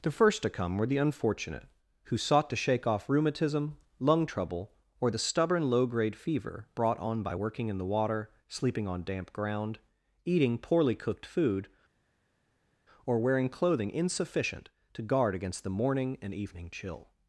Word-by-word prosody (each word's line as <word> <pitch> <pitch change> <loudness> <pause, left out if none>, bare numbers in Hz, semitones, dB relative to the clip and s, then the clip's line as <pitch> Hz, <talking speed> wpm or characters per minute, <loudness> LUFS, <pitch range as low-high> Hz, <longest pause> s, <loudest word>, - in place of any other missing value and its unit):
The 160 - +1
first 215 +7 +5
to - - +1
come 90 +1 -3
were 110 - +2
the 140 +2 +2
unfortunate, 140 -7 -1 0.4
who - - -1
sought 145 0 +4
to - - -3
shake 125 -3 +1
off 105 -3 +1
rheumatism, 150 +1 +1 0.2
lung 155 +5 +5
trouble, 95 - -5 0.3
or 125 -1 +2
the 110 - -3
stubborn 165 0 +3
low 125 +1 +5
grade 110 -3 0
fever 125 -4 -5
brought 115 0 +2
on 110 0 -3
by 100 -3 -4
working 110 +5 -3
in 100 - -4
the 95 - -4
water, 110 +2 0 0.2
sleeping 115 -6 -1
on 90 -1 -5
damp 95 -1 -6
ground, 105 +1 -4 0.5
eating 140 -10 +3
poorly 155 -5 +3
cooked - - -5
food, 95 0 0 1.4
or 120 -2 +2
wearing 130 +2 +3
clothing 150 - +1
insufficient 180 +2 -1 0.2
to 115 - -8
guard 120 -3 +3
against 95 -1 -6
the - - -4
morning 130 +6 0
and 100 -1 -7
evening 95 -4 -9
chill. - - -10
115 Hz, 165 wpm, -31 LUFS, 105-145 Hz, 1.4 s, first